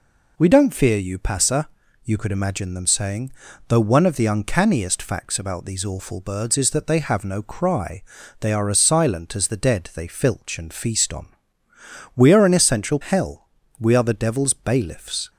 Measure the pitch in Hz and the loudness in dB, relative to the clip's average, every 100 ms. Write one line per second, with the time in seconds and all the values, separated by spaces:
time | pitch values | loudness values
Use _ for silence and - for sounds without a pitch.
0 | _ _ _ _ 170 269 277 - 127 107 | _ _ _ _ 6 6 4 2 2 2
1 | 90 92 - 95 - 135 151 _ _ _ | -4 -6 -6 -2 0 -2 -4 _ _ _
2 | - 107 104 98 98 95 95 90 90 - | -6 -4 -2 -2 -4 -4 -8 -6 -2 -2
3 | 101 101 131 - - - - 117 107 131 | -4 -6 -10 -14 -20 -20 0 2 4 4
4 | 185 143 110 104 104 - 214 147 92 - | 4 2 0 0 0 2 2 2 -2 -6
5 | - 90 - - 95 90 98 95 101 95 | -6 -8 -6 -8 -6 -8 -8 -8 -6 -8
6 | - 95 98 101 117 139 127 151 - 160 | -8 -10 -8 -6 -2 0 0 -2 -2 -2
7 | 147 107 98 98 - - 180 160 76 80 | 0 -4 -2 -8 -8 -4 -2 -2 -4 -10
8 | - - - - 110 107 104 101 - 160 | -16 -20 -20 -6 -2 0 0 2 2 2
9 | 156 85 85 101 - 98 135 104 - - | 2 -2 -6 -6 -6 0 0 0 -4 -12
10 | 82 - 135 - - - 82 - 117 110 | -12 -2 -2 -2 -10 -12 -12 -8 -4 -2
11 | - 76 - _ _ _ _ _ - - | -4 -6 -12 _ _ _ _ _ -20 -20
12 | - - 131 208 196 180 - 117 - 147 | -12 6 8 8 6 4 2 0 -2 -4
13 | - 190 92 71 _ _ _ _ 113 123 | 0 -2 -2 -8 _ _ _ _ 2 4
14 | 117 104 113 123 139 - - 127 85 - | 2 0 -2 -2 -2 -2 0 -2 -2 -10
15 | - - - | -10 -10 -8